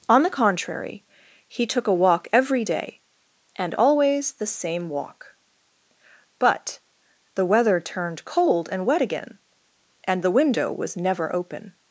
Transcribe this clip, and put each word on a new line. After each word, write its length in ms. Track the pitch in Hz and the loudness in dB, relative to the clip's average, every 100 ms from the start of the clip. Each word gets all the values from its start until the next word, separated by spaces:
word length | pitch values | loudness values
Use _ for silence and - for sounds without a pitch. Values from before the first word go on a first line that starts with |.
| - | 4
On 160 | 247 | 4
the 60 | 349 | 4
contrary, 720 | - 220 180 - - - 202 _ _ _ _ _ | 2 2 2 -6 -8 -10 -12 _ _ _ _ _
he 180 | - | -4
took 220 | 226 262 226 | -2 0 0
a 60 | |
walk 340 | 180 185 170 - | 4 4 4 4
every 320 | 233 262 262 | 2 2 -2
day, 380 | 220 170 - - _ _ _ _ _ | 0 -4 -4 -14 _ _ _ _ _
and 200 | - 180 | -8 -6
always 600 | - 262 294 285 285 277 | 2 4 4 2 2 -4
the 140 | - 214 | -8 -8
same 420 | - 170 170 170 | -6 -6 -6 -4
walk. 460 | 143 - - - _ _ _ _ _ _ _ _ _ _ _ | -6 -8 -16 -20 _ _ _ _ _ _ _ _ _ _ _
But 400 | 247 - - - _ _ _ _ _ | 2 2 -8 -14 _ _ _ _ _
the 100 | - | -4
weather 340 | 180 220 226 180 | 2 4 4 0
turned 460 | - 190 175 165 | -2 -6 -6 -8
cold 440 | - - 349 170 160 | -4 0 2 2 -2
and 140 | 190 | -4
wet 160 | 185 330 | 0 0
again, 380 | 233 160 - - _ _ _ _ _ _ | 0 -4 -8 -20 _ _ _ _ _ _
and 200 | - 185 | -4 0
the 80 | 180 | 2
window 400 | 208 311 190 123 | 2 2 0 -2
was 260 | - 165 175 | -4 -8 -4
never 360 | 180 185 160 | -4 -2 -2
open. 380 | 180 180 - 214 _ _ | -4 -6 -14 -16 _ _